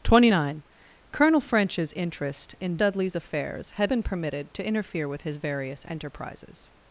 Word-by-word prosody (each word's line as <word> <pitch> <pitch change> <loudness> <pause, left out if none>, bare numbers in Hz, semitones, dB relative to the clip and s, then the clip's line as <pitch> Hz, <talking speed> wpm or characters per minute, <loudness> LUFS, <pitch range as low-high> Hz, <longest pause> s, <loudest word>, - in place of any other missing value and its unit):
Twenty 235 0 +9
nine 150 -6 +2 0.5
Colonel 305 +1 +6
French's 195 - +1
interest 145 -6 -4
in 180 -3 -3
Dudley's 195 -2 +1
affairs 155 -3 -5
had 205 -1 0
been 240 -4 +1
permitted 150 -6 -5
to - - -5
interfere 190 -8 -2
with 145 +1 -7
his 150 -2 -6
various 140 -2 -5
enterprises. 155 -4 -10
170 Hz, 150 wpm, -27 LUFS, 145-205 Hz, 0.5 s, Twenty